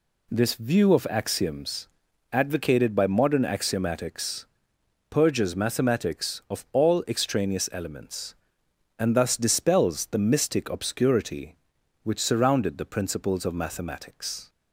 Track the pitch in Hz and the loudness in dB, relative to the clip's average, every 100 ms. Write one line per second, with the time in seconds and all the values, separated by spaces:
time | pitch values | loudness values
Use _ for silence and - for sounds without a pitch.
0 | _ _ _ 110 120 - 113 185 202 160 | _ _ _ 0 0 0 2 4 6 6
1 | - 107 - - 87 71 71 - - _ | 4 -4 -2 -2 -2 -4 -10 -12 -14 _
2 | _ _ _ 123 139 147 - 123 123 101 | _ _ _ -2 0 0 2 4 4 2
3 | 98 98 143 143 120 98 - 98 92 82 | 2 2 2 2 0 -2 -4 -2 -2 -4
4 | 82 - - - - _ _ _ _ _ | -8 -8 -10 -10 -16 _ _ _ _ _
5 | _ 147 160 127 95 90 107 - 127 117 | _ 4 4 4 -2 0 -2 0 0 0
6 | 87 78 - - _ 98 - 131 160 175 | -2 -4 -8 -10 _ -10 -2 2 4 2
7 | - 117 - 110 98 95 - 92 82 71 | -2 -6 -2 -2 0 -2 -4 -6 -10 -12
8 | - - - _ _ _ _ _ _ - | -14 -14 -14 _ _ _ _ _ _ -2
9 | 113 117 127 - 117 - - 185 101 76 | 2 4 2 0 0 2 4 4 4 0
10 | - 107 104 117 - 104 - - - - | -4 0 2 2 0 -2 -4 -8 -8 0
11 | 123 120 - 71 67 _ _ _ _ _ | 2 2 -2 -10 -12 _ _ _ _ _
12 | 110 104 - 117 127 139 95 73 92 - | -6 -4 0 2 4 4 0 -4 -6 -4
13 | 98 - 98 92 90 85 82 - 85 69 | -4 -4 -2 -2 -2 -4 -6 -6 -10 -10
14 | - _ - - - _ _ | -14 _ -12 -12 -16 _ _